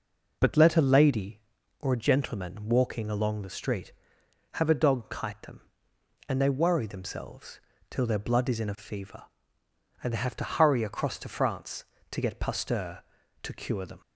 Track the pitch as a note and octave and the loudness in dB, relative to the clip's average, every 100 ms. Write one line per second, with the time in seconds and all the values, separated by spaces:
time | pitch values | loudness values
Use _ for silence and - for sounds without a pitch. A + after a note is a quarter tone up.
0 | _ _ _ _ B2+ D3+ E3 E3+ C#3 C3+ | _ _ _ _ 2 8 8 8 6 6
1 | D3+ A#2 F#2+ - _ _ _ _ C#3 B2 | 6 4 -6 -12 _ _ _ _ -2 0
2 | B2 C3+ - G#2+ F2+ G2 G#2+ A#2+ B2+ - | 2 2 0 -6 -6 -6 0 2 2 -2
3 | G#2+ G#2 G#2+ G#2+ F#2+ - - G#2 - - | -4 -2 -2 -2 -8 -6 -4 -4 -6 -20
4 | _ _ _ _ _ - D#3 D3 D3 C3 | _ _ _ _ _ -4 0 4 4 2
5 | - - G#2+ - - E2 _ _ _ _ | -4 -8 -8 -10 -16 -18 _ _ _ _
6 | _ _ - C3 C3+ C3 E3+ E3+ A2 G2 | _ _ -4 0 2 2 2 0 -2 -8
7 | F#2 - C2+ C3 - - _ _ _ - | -10 -10 -10 -14 -18 -20 _ _ _ -2
8 | A#2+ G#2 A2+ A#2+ B2+ A2+ G#2 G2 - G2+ | 0 0 2 0 2 -2 -2 -6 -8 -8
9 | F#2+ - - _ _ _ _ _ _ _ | -8 -14 -20 _ _ _ _ _ _ _
10 | B2 A2 B2 - A2+ - D#3 C3 G#2+ - | -4 -2 -4 -4 -6 4 4 4 -2 -4
11 | C3+ - A2+ - B2+ F#2 - - - _ | -4 -4 -12 -2 -2 -2 -10 -14 -16 _
12 | _ - A#2 G#2 - - - A2+ F2+ F2 | _ -4 -4 -2 -4 -4 -2 -2 -4 -10
13 | _ _ _ _ - - - G#2 F2+ F2+ | _ _ _ _ -12 -10 -4 -4 -4 -12
14 | _ | _